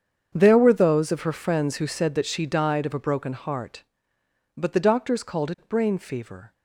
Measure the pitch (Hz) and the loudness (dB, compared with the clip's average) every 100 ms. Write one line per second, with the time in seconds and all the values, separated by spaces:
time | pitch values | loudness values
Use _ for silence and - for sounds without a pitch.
0 | _ _ _ 165 202 226 240 220 175 151 | _ _ _ 4 6 8 6 6 4 4
1 | 156 165 165 147 - 160 147 - 151 - | 0 -4 -4 -6 -2 -2 -2 -4 -8 -4
2 | 160 143 - - 156 160 151 151 143 143 | -2 -2 -4 -6 -4 -2 0 -2 -4 -4
3 | 147 139 135 127 - 139 110 - _ _ | -4 -4 -4 -8 -8 -8 -10 -16 _ _
4 | _ _ _ _ _ - 165 185 208 233 | _ _ _ _ _ -8 -4 2 2 2
5 | - 240 - 170 147 175 _ 220 220 190 | -2 -4 -4 -4 -4 -6 _ -2 0 -2
6 | - 127 113 92 110 _ | -6 -10 -10 -18 -20 _